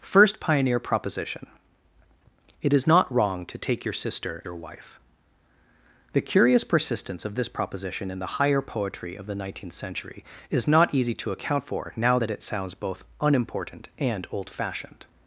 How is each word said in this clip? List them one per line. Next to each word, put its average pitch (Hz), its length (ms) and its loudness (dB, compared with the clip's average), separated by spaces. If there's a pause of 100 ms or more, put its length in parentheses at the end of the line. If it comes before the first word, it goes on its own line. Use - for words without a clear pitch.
First 202 400 6
Pioneer 131 380 2
Proposition: - 680 -4 (1120)
It 139 120 4
is 139 120 4
not 165 280 6
wrong 98 320 2
to - 120 -12
take - 280 -4
your 104 80 -2
sister 87 500 -6
your 87 120 -8
wife. - 440 -14 (1120)
The 135 80 4
curious 240 420 4
persistence - 600 -2
of 104 120 -6
this 120 140 -2
proposition 95 600 -6
in 95 80 -6
the 92 220 -6
higher 139 220 4
poetry 98 540 -6
of 101 120 -10
the 101 80 -4
nineteenth 98 380 -8
century - 500 -10 (260)
is 131 180 0
not 160 260 6
easy 120 220 2
to - 160 -4
account 143 340 -2
for 85 300 -6
now 123 220 2
that 113 160 0
it 104 120 -6
sounds 95 320 -4
both 95 280 -6 (160)
unimportant 123 760 0
and 110 340 -2
old 98 180 -4
fashioned. - 560 -8 (220)